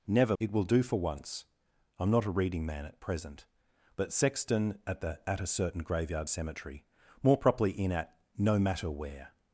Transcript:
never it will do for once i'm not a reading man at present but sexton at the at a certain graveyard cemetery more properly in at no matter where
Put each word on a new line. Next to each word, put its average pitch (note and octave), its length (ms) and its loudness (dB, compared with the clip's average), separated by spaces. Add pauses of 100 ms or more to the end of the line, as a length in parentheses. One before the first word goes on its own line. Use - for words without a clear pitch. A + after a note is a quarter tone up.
never A2 320 4
it G#2+ 120 -2
will G#2 120 2
do A#2+ 200 4
for A#2 160 -2
once D#2 460 -6 (520)
i'm F#2+ 140 2
not A2+ 140 4
a G2+ 60 -2
reading F2 340 0
man D2+ 200 -6
at - 140 -16
present D2+ 460 -8 (500)
but F#2+ 180 -2
sexton A2 720 0
at - 160 -6
the D#2+ 240 -6
at F#2+ 140 -2
a F#2 80 -4
certain F2 360 -2
graveyard D#2+ 460 -4
cemetery D#2 580 -8 (380)
more C3+ 140 8
properly A2+ 340 4
in F#2 220 0
at D#2+ 260 -4 (180)
no G#2 220 4
matter F#2+ 300 0
where C#2+ 460 -10 (180)